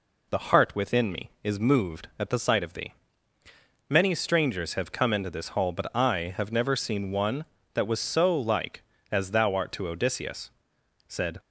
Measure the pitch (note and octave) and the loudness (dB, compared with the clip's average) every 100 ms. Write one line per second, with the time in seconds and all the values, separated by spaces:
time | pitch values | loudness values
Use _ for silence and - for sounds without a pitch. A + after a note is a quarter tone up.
0 | _ _ _ G2 - D#3+ B2 G#2 G2+ A#2+ | _ _ _ -4 4 4 6 0 0 2
1 | A2+ F2 - _ G#2 G2+ A#2 C#3 F#2 D#2+ | 2 -4 -10 _ -4 0 4 4 2 -6
2 | - - - A#2+ - A2 E2+ - - _ | -14 -6 -4 -2 2 2 0 -8 -12 _
3 | _ _ _ _ - - _ _ _ D3+ | _ _ _ _ -20 -20 _ _ _ 2
4 | G3 E3+ - E3+ D3 F#2 E2 - - - | 2 -2 0 2 2 -2 -4 -4 -6 0
5 | B2 G#2 F#2+ E2 - - F#2 E2+ - A#2 | 0 0 -2 -6 -4 -2 -2 -2 -4 0
6 | B2+ F#2 F2 F#2 G2+ A#2 B2+ C3 - G#2 | 2 0 -2 -4 -2 -2 0 -2 -2 -4
7 | G2 G2 G#2 C3+ D#3 _ _ - G#2+ A2+ | -2 0 0 -2 -8 _ _ -4 -2 -2
8 | - - F#3 E3 A2+ G2+ D2+ - _ _ | 0 2 2 2 0 0 -2 -12 _ _
9 | _ G2+ F#2 A2 A2 F#2+ - - F2+ E2+ | _ -2 2 2 4 2 -2 -4 -6 0
10 | B2 - C2+ - - _ _ _ _ _ | -2 -2 -8 -8 -14 _ _ _ _ _
11 | _ - F2 E2 _ | _ -4 -4 -4 _